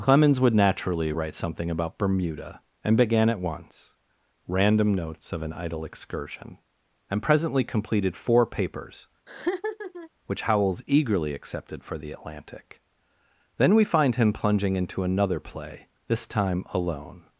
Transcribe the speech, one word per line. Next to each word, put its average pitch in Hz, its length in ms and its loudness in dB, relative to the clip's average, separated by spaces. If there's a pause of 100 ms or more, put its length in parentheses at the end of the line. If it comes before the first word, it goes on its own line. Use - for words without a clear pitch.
Clemens 143 400 6
would 120 140 4
naturally 90 580 2
write 80 240 -4
something 85 340 -4
about 82 280 -2
Bermuda, 87 640 -2 (240)
and 110 120 4
began 113 320 4
at 104 120 -2
once, - 560 -8 (500)
"Random 104 480 4
Notes 82 380 -6
of 82 100 -4
an 78 80 -4
Idle 82 320 -6
Excursion," - 760 -10 (520)
and 104 100 0
presently 143 440 2
completed 101 500 -2
four 120 320 2
papers, - 600 -8 (1160)
which - 160 -6
Howells 101 440 0
eagerly 107 460 0
accepted - 520 -10
for 80 120 -8
the 76 140 -10
Atlantic. - 720 -16 (760)
Then 165 200 6
we 214 80 6
find 147 320 2
him 110 160 4
plunging 101 420 0
into 92 300 -2
another 92 340 0
play, 76 480 -12 (220)
this - 180 0
time 92 380 -2 (100)
alone. 82 480 -4 (160)